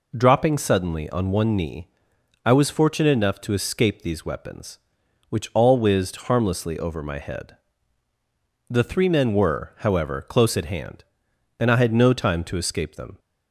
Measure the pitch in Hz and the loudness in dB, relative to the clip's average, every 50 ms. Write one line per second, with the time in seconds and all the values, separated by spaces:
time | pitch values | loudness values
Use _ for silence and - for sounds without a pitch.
0 | _ _ - 117 123 123 135 143 - 160 151 139 - - 123 98 90 87 80 78 | _ _ -4 2 6 6 6 6 2 -2 -2 -2 0 0 0 0 2 -2 -4 -4
1 | 76 71 - 87 92 92 95 107 110 113 107 98 82 71 58 76 87 _ _ _ | -6 -6 -4 -4 -2 0 0 0 2 2 0 0 -2 -4 -6 -12 -14 _ _ _
2 | _ _ _ _ _ _ _ _ _ 113 123 139 147 - - - 156 151 - - | _ _ _ _ _ _ _ _ _ 2 4 4 2 0 0 0 0 0 2 0
3 | 156 151 143 117 104 98 95 - - - 104 95 - - - - 120 104 98 _ | 2 2 2 2 0 0 -2 -4 -4 -4 -4 -4 -4 -6 -2 0 0 0 0 _
4 | - 85 80 78 - 80 67 - _ - 50 50 - - - _ _ _ _ _ | -8 -8 -6 -6 -6 -10 -10 -10 _ -16 -16 -16 -18 -18 -20 _ _ _ _ _
5 | _ _ _ _ _ _ - 107 - - _ 110 117 123 131 123 110 104 98 95 | _ _ _ _ _ _ -6 -6 -6 -2 _ 2 4 4 4 4 4 4 4 2
6 | 92 - - - - - 123 123 113 95 87 - - 85 80 - - 85 80 82 | 0 -2 -8 -14 -4 -2 0 0 0 0 -2 -4 -6 -8 -6 -6 -6 -6 -6 -8
7 | 73 73 71 69 - - 69 - - - - _ _ _ _ _ _ _ _ _ | -8 -8 -10 -10 -10 -10 -12 -12 -12 -14 -20 _ _ _ _ _ _ _ _ _
8 | _ _ _ _ _ _ _ _ _ _ _ _ _ _ 123 120 120 - - 180 | _ _ _ _ _ _ _ _ _ _ _ _ _ _ 0 0 0 0 0 0
9 | 185 185 170 147 131 117 101 101 101 85 73 60 - - _ _ - 110 95 85 | 2 2 2 2 2 2 2 2 2 2 0 -2 -6 -12 _ _ -2 0 0 0
10 | 78 69 71 67 - _ - 123 117 113 - 104 85 80 98 80 57 - - - | 0 -2 -6 -8 -8 _ 2 2 2 2 0 -4 -6 -6 -8 -8 -8 -10 -16 -20
11 | _ _ _ _ _ _ _ _ _ _ _ _ 117 120 117 117 123 113 110 117 | _ _ _ _ _ _ _ _ _ _ _ _ 0 0 2 2 2 2 4 4
12 | 120 127 127 - - 110 85 85 85 - - 87 90 - - - 78 - _ - | 4 4 4 2 0 -2 0 -2 -4 -6 -6 -6 -6 -4 -6 -6 -6 -6 _ -16
13 | 65 - 98 _ _ _ _ _ _ _ | -16 -16 -18 _ _ _ _ _ _ _